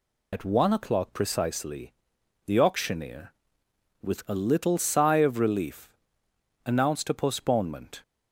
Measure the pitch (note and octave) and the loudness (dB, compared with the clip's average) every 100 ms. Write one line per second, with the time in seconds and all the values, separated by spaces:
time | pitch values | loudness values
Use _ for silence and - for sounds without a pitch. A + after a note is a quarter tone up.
0 | _ _ _ G2 F#2+ G#2+ F3+ A3 - G#2+ | _ _ _ -8 0 2 2 0 0 -2
1 | F#2 - G2+ - E2 - D2+ C#2+ B1 _ | -2 -4 -2 0 -2 -4 -10 -10 -12 _
2 | _ _ _ _ - G#2 E3 - - E2 | _ _ _ _ 0 4 4 2 -4 -6
3 | C#2 B1+ F2 _ _ _ _ _ _ _ | -6 -12 -18 _ _ _ _ _ _ _
4 | G2 F#2+ - G2+ G2+ E3 F3 F3 - D3+ | -6 -4 -4 -4 0 0 0 -2 0 2
5 | D3+ D#3 D3+ A#2 A2+ G#2 D#2 - - _ | 4 4 2 2 2 2 -4 -8 -20 _
6 | _ _ _ _ _ _ - B2 C#3 D#3 | _ _ _ _ _ _ -2 2 2 0
7 | - A#2 C#3 - - A#2+ F2+ C#2+ B1 - | -4 -2 -2 -2 0 2 0 -8 -14 -20
8 | _ _ _ | _ _ _